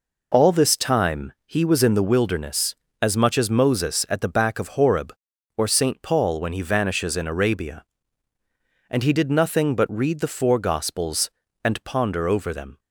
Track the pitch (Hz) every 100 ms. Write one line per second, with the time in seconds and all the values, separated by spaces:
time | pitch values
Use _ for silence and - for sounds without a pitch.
0 | _ _ _ 127 160 170 147 - - 127
1 | 90 76 71 _ _ - 165 151 123 104
2 | 98 123 110 87 71 - - - _ _
3 | 110 104 117 135 110 113 139 113 80 -
4 | - 101 98 113 113 110 92 - 139 87
5 | 71 - _ _ _ - 110 - 131 -
6 | - 160 101 80 85 92 82 104 98 -
7 | 90 85 80 82 104 107 76 73 _ _
8 | _ _ _ _ _ _ _ _ _ 123
9 | 127 147 143 147 165 160 151 120 113 107
10 | 139 160 156 - 127 123 95 78 - -
11 | 82 78 - _ _ _ 117 104 - 131
12 | 117 85 85 104 90 73 69 67 _